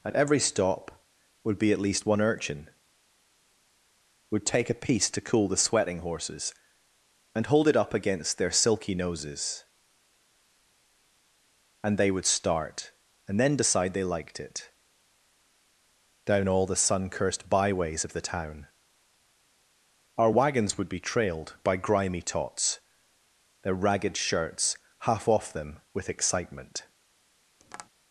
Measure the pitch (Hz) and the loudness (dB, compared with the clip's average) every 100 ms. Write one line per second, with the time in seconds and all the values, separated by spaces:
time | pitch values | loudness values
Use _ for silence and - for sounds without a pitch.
0 | 101 123 143 147 - - 95 - - - | -2 0 2 2 2 2 0 0 -6 -20
1 | _ _ _ _ 113 101 107 98 98 95 | _ _ _ _ -4 2 2 2 0 0
2 | 107 104 107 107 - 73 80 _ _ _ | 2 2 2 0 -6 -8 -12 _ _ _
3 | _ _ _ _ _ _ _ _ _ _ | _ _ _ _ _ _ _ _ _ _
4 | _ _ _ 107 - - - 117 - 113 | _ _ _ -2 0 0 0 -4 0 2
5 | - - - 117 98 92 - 110 87 87 | 2 -2 0 2 4 2 2 2 2 -4
6 | 85 80 - 76 - - _ _ _ _ | -6 -6 -8 -8 -10 -10 _ _ _ _
7 | _ _ _ 110 104 151 156 123 101 110 | _ _ _ -4 4 4 6 4 2 0
8 | 98 92 76 - 90 - 117 107 - 90 | 0 -2 -4 -2 0 2 2 2 -2 -2
9 | 90 82 73 71 - - - _ _ _ | -2 -4 -8 -8 -8 -8 -14 _ _ _
10 | _ _ _ _ _ _ _ _ _ _ | _ _ _ _ _ _ _ _ _ _
11 | _ _ _ _ _ _ _ _ 104 101 | _ _ _ _ _ _ _ _ -2 2
12 | 101 92 - - 98 82 73 - - _ | 2 2 0 0 0 0 -2 -10 -14 _
13 | _ _ - 101 135 139 113 98 92 98 | _ _ -4 2 2 2 2 2 0 0
14 | 92 85 73 - 71 - - _ _ _ | -2 -4 -6 -14 -12 -12 -14 _ _ _
15 | _ _ _ _ _ _ _ _ _ _ | _ _ _ _ _ _ _ _ _ _
16 | _ _ - 101 98 95 95 92 - 98 | _ _ 0 2 4 2 2 0 0 0
17 | 92 - 95 - - 98 101 95 82 80 | -2 -2 -2 -2 0 2 2 0 -2 -4
18 | 82 - - 90 78 78 76 _ _ _ | -6 -6 -6 -6 -6 -12 -18 _ _ _
19 | _ _ _ _ _ _ _ _ _ _ | _ _ _ _ _ _ _ _ _ _
20 | _ - 113 110 143 131 104 - 95 90 | _ 2 4 4 4 2 0 -2 -4 -6
21 | - 123 107 80 78 - 98 95 - 101 | -2 0 0 -2 -10 -2 0 0 2 2
22 | 95 90 - 85 65 - - - _ _ | 2 -4 -4 -4 -6 -4 -4 -4 _ _
23 | _ _ _ _ _ _ 98 95 101 101 | _ _ _ _ _ _ -4 2 2 2
24 | 98 - - 92 80 - - - _ _ | -2 -2 -2 -2 -2 -2 -4 -4 _ _
25 | - 107 - 107 - 82 76 76 _ 95 | -2 0 2 2 0 -10 -10 -14 _ -8
26 | 87 85 - 92 87 69 - - - _ | -8 -4 -2 -2 -6 -14 -12 -14 -14 _
27 | _ _ _ _ _ _ _ - - _ | _ _ _ _ _ _ _ -18 -18 _
28 | _ | _